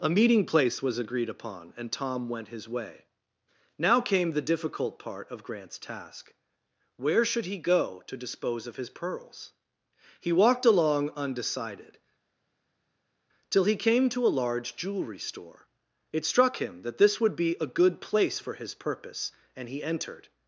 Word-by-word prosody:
A 155 - +3
meeting 215 +3 +6
place 140 -7 +3
was 130 -3 -1
agreed 120 0 -2
upon, 95 -7 -11
and 120 -1 -8
Tom 130 -3 -3
went 115 -2 -6
his 115 0 -11
way. 120 0 -7 0.7
Now 240 +2 +5
came 190 -8 +2
the 150 -1 0
difficult 160 0 -2
part - - -10
of - - -11
Grant's - - -10
task. - - -12 0.6
Where 150 - +3
should 230 0 0
he 195 +2 -5
go 170 - +1
to 130 - -8
dispose 120 -1 -5
of 120 - -11
his 125 -2 -6
pearls? 185 - -9 0.7
He 170 - -1
walked 245 +8 +5
along 155 -9 +5
undecided, 135 -5 -5 1.5
till 195 - +4
he 210 +3 +3
came 240 +5 +4
to 245 0 0
a - - +3
large 120 -1 -2
jewelry 180 - -5
store. - - -10 0.4
It 155 -1 -1
struck 255 +6 +5
him 90 - -6
that 120 - -7
this 205 +2 +6
would 220 -2 +3
be 170 0 +1
a 160 - -1
good 180 +8 +3
place 215 - +1
for - - -7
his - - -9
purpose, - - -5 0.3
and 125 -2 -9
he 140 +4 -7
entered. 165 -1 -5
155 Hz, 165 wpm, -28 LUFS, 120-200 Hz, 1.5 s, meeting